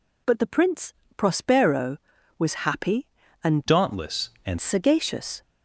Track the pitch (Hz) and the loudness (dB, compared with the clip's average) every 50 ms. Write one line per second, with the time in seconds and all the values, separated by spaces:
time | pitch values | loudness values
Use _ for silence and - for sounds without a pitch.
0 | _ _ _ _ _ - 240 220 233 - - 294 339 381 330 - - - _ _ | _ _ _ _ _ 0 0 0 0 -2 2 2 2 2 0 -4 -10 -16 _ _
1 | _ _ _ - - 190 170 - - - 254 269 247 170 139 135 127 127 139 - | _ _ _ -2 0 0 0 0 0 2 4 4 4 4 2 0 -2 -6 -8 -10
2 | _ _ _ _ _ _ _ _ 165 151 - - - 156 143 - - 180 208 247 | _ _ _ _ _ _ _ _ -2 -2 -2 -2 -4 -4 -4 -2 -2 -2 -2 -2
3 | - _ _ _ _ _ _ _ - 165 156 147 139 - 160 175 190 - 113 92 | -4 _ _ _ _ _ _ _ 0 2 2 2 4 4 4 4 4 0 -4 -8
4 | 78 76 - - - - _ _ _ 98 90 82 - - - 190 180 269 311 320 | -8 -8 -8 -8 -8 -10 _ _ _ -6 -6 -4 -4 -4 -4 0 2 2 2 2
5 | - - - - - - - - _ _ _ _ | 0 -4 -8 -8 -10 -12 -14 -14 _ _ _ _